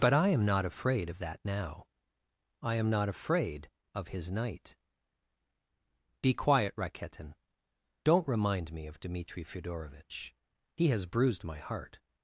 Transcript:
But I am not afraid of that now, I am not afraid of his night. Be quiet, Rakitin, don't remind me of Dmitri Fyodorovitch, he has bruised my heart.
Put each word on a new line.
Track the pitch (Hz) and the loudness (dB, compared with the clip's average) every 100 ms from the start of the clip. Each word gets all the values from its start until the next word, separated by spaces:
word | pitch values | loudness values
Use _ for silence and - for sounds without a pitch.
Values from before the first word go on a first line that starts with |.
But | 123 | 6
I | 143 190 | 6 6
am | 143 104 | 4 4
not | 98 | 4
afraid | 92 - 127 127 85 | 2 -2 0 0 -2
of | 92 | -4
that | 82 80 | -6 -4
now, | 101 101 85 82 - _ _ _ _ _ _ _ | -4 -2 -4 -8 -18 _ _ _ _ _ _ _
I | 117 117 | -2 0
am | 110 | 2
not | 107 101 | 2 0
afraid | - - 170 101 73 - _ _ | -2 -2 0 0 -6 -12 _ _
of | 107 80 | -8 -6
his | 95 85 | -6 -4
night. | 101 120 85 - - _ _ _ _ _ _ _ _ _ _ _ _ _ _ | -2 -4 -6 -14 -20 _ _ _ _ _ _ _ _ _ _ _ _ _ _
Be | 131 | 0
quiet, | 123 - 139 101 - | 2 4 4 2 -2
Rakitin, | 90 - 85 - 78 - _ _ _ _ _ _ - | -6 -6 -10 -8 -12 -14 _ _ _ _ _ _ 4
don't | 180 160 | 4 4
remind | 113 104 95 82 | 2 2 0 -4
me | 82 78 | -8 -10
of | 78 | -10
Dmitri | 90 87 82 - | -6 -6 -6 -10
Fyodorovitch, | 80 92 87 85 78 71 - - - _ _ _ _ | -8 -8 -6 -8 -8 -14 -14 -12 -12 _ _ _ _
he | - 165 | 0 2
has | 113 87 | 2 0
bruised | 117 131 104 | 2 2 2
my | 85 76 | -6 -8
heart. | - 104 - - _ _ | -6 -6 -8 -18 _ _